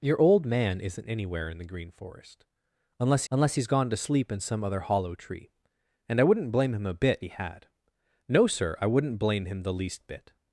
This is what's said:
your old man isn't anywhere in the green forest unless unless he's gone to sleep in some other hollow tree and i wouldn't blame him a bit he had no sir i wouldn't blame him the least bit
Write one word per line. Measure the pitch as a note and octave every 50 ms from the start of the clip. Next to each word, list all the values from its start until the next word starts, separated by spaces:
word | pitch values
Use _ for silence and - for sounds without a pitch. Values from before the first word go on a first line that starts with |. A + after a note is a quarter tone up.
| -
your | C#3 D3 -
old | D#3 F3 G3+ G3+ D#3
man | A#2+ A#2 B2 A#2+ G2+ F#2 F#2+
isn't | - F#2+ F2+ - -
anywhere | G#2+ A2+ A2+ G2+ F2+ F2 E2 D#2+
in | D#2+ E2 E2+
the | F2+
green | E2+ F#2 F2 E2+ E2+
forest | _ _ F#2+ F#2 - - - - - _ _ _ _ _ _ _ _ _ _ _ _ _
unless | B2 B2+ C#3+ C3+ - -
unless | C3 C3+ D3+ C#3+ -
he's | D3 B2
gone | - C#3+ C3+ C3 A#2+
to | A2
sleep | - - - C#3+ C#3 B2+ -
in | G#2+ G2
some | - - A2+ G#2+
other | G#2 G2 G2 F#2+
hollow | F2+ - G#2 G2 F#2 F2 F2
tree | - - - F#2 E2 - _ _ _ _ _ _ _ _ _ _ _ _ -
and | A#2 A#2+
i | C3
wouldn't | E3+ G#3+ A3+ E3+ A#2+
blame | A2 B2+ C3+ C3
him | A#2 G#2 G2+
a | F#2+ F2
bit | - C3+ C3+ A2
he | - F#2+ E2+
had | - - F#2+ E2+ F2 F#2 _ _ _ _ _ _ _ _ _ _ _ _ _
no | - B2 D#3+ A#3+
sir | D#3 - - F#2+ D#2+ E2+ -
i | G2
wouldn't | G#2+ A#2 C#3 D3 D3 A#2
blame | G2+ A2+ G#2+ G#2 G2+ F#2
him | F2+ G2+ F#2+ F2+
the | F#2+ F#2
least | F2+ F#2+ F2+ - - _
bit | - D2 C2 _ - _ _ _ _